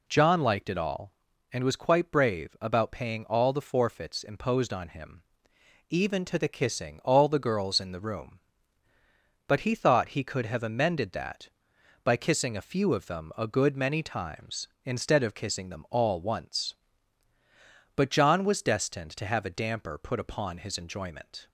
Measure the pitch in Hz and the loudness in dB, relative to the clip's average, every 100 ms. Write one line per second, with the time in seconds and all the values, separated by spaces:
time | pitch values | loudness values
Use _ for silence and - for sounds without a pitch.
0 | _ - 156 180 127 101 - 90 80 69 | _ 4 6 6 2 0 -2 -4 -2 -4
1 | 101 _ _ _ _ 123 131 - - 170 | -10 _ _ _ _ -2 -2 -2 2 2
2 | 170 151 127 87 71 _ 110 117 110 - | 4 2 2 0 -10 _ 0 0 0 -4
3 | 120 113 110 113 127 139 - 127 117 - | -8 -8 -2 2 2 2 0 2 2 0
4 | 80 - - 104 123 127 120 95 87 82 | -10 -10 -12 -6 -2 0 0 -6 -8 -12
5 | 76 - _ _ _ _ _ _ _ 170 | -16 -18 _ _ _ _ _ _ _ 0
6 | 202 196 180 170 151 - 123 - 80 78 | 0 0 -2 -2 -2 0 -2 -2 -10 -6
7 | - 131 147 147 127 110 98 95 95 90 | 4 6 6 2 0 0 0 0 -2 -8
8 | 107 95 65 90 _ _ _ _ _ _ | -6 -8 -10 -20 _ _ _ _ _ _
9 | _ _ _ _ - - 214 226 160 120 | _ _ _ _ 0 2 2 2 4 4
10 | 95 143 131 135 110 120 113 113 160 160 | 2 -4 -4 -4 -4 -4 -4 0 0 0
11 | 104 - 65 - - _ _ _ _ _ | -4 -6 -8 -12 -18 _ _ _ _ _
12 | - 120 - 151 127 104 - 180 202 107 | 0 2 2 0 0 -6 -6 0 0 0
13 | - 82 80 - 113 131 143 135 131 156 | -4 -10 -10 -6 0 4 2 2 -2 -2
14 | - 110 85 78 - - - _ - 123 | -4 -6 -6 -10 -12 -12 -12 _ -8 -6
15 | - 151 117 - 107 - 92 80 - 120 | 2 4 4 -4 -6 -6 -8 -12 -4 0
16 | 113 90 95 113 - - - - _ _ | 0 0 -2 -4 -4 -6 -6 -10 _ _
17 | _ _ _ _ _ _ - - _ - | _ _ _ _ _ _ -20 -20 _ 0
18 | 143 - 143 180 196 202 - 107 - 98 | 2 4 6 6 2 0 2 0 -2 -8
19 | 80 - 98 113 101 - 110 113 - 73 | -12 -10 -2 -2 -2 -4 -4 -4 -6 -10
20 | - 113 - - 98 87 101 - 85 104 | -4 -4 -4 -6 -6 -6 -8 -8 -8 -8
21 | 92 76 - - - | -8 -10 -16 -18 -18